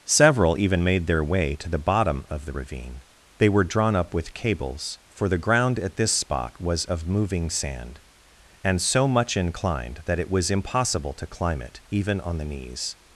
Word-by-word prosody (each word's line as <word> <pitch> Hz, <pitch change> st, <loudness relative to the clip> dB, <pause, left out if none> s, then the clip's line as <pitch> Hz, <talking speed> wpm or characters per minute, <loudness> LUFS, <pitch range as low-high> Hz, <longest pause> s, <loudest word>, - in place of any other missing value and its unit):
Several 115 Hz, -, +7 dB
even 95 Hz, -3 st, +2 dB
made 90 Hz, -2 st, +2 dB
their 80 Hz, -2 st, +2 dB
way 80 Hz, -3 st, 0 dB
to 95 Hz, +1 st, -10 dB
the 85 Hz, -, -1 dB
bottom 70 Hz, -1 st, +1 dB
of 75 Hz, 0 st, -8 dB
the 70 Hz, -, -9 dB
ravine; 65 Hz, -2 st, -11 dB, 0.4 s
they 105 Hz, -, +7 dB
were 100 Hz, -1 st, +4 dB
drawn 110 Hz, +3 st, +2 dB
up 90 Hz, -3 st, -1 dB
with 85 Hz, -1 st, -5 dB
cables, 65 Hz, 0 st, -4 dB
for 100 Hz, -, -3 dB
the 95 Hz, -2 st, +1 dB
ground 120 Hz, +6 st, +3 dB
at 95 Hz, -2 st, -5 dB
this 110 Hz, -1 st, +3 dB
spot 65 Hz, -, -1 dB
was 85 Hz, -2 st, -1 dB
of 85 Hz, -2 st, -5 dB
moving 95 Hz, -4 st, -1 dB
sand, 65 Hz, -7 st, -5 dB, 0.6 s
and 95 Hz, -1 st, +2 dB
so 130 Hz, +10 st, +4 dB
much 120 Hz, -4 st, +2 dB
inclined 85 Hz, -8 st, -3 dB
that 85 Hz, 0 st, -1 dB
it 90 Hz, -, -3 dB
was 95 Hz, -1 st, +1 dB
impossible 100 Hz, -, -1 dB
to -, -, -10 dB
climb 80 Hz, -7 st, -4 dB
it 60 Hz, -, -16 dB
even 100 Hz, -1 st, -1 dB
on 85 Hz, -1 st, -5 dB
the 75 Hz, -, -6 dB
knees. 65 Hz, -4 st, -7 dB
85 Hz, 190 wpm, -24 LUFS, 75-100 Hz, 0.6 s, Several